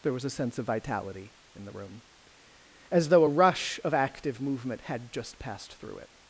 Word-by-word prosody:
There 150 - -1
was 125 +2 -7
a - - -2
sense 125 -1 -5
of 130 - -5
vitality 100 -2 -6 0.2
in 100 - -16
the 100 - -14
room 100 +2 -15 0.9
as 170 -2 +3
though 170 -3 +9
a 155 - +7
rush 180 +5 +4
of 160 -2 0
active 135 -1 -2
movement 135 -2 -5
had 120 0 -9
just - - -9
passed - - -12
through - - -15
it. - - -18
130 Hz, 200 wpm, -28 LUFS, 110-145 Hz, 0.9 s, though